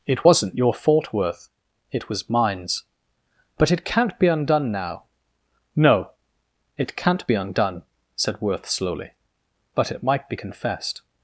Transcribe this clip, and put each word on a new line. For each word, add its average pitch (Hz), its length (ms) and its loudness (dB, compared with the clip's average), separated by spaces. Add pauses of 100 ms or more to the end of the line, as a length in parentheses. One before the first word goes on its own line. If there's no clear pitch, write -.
It - 200 -2
wasn't 135 320 6
your 123 180 2
fault, 156 400 0
Worth! 92 360 -4 (420)
It - 180 -8
was 104 200 -8
mines. 101 540 -2 (720)
But 151 140 2
it 175 140 0
can't - 340 0
be 180 80 4
undone 151 440 0
now." 90 340 -6 (720)
"No, 127 360 4 (680)
it - 180 -4
can't - 320 0
be 117 80 2
undone," 98 480 -2 (320)
said - 260 -4
Worth 98 280 -4
slowly, - 440 -6 (600)
"but - 160 0
it - 120 -8
might 131 260 -2
be 110 80 -6
confessed. - 640 -8 (220)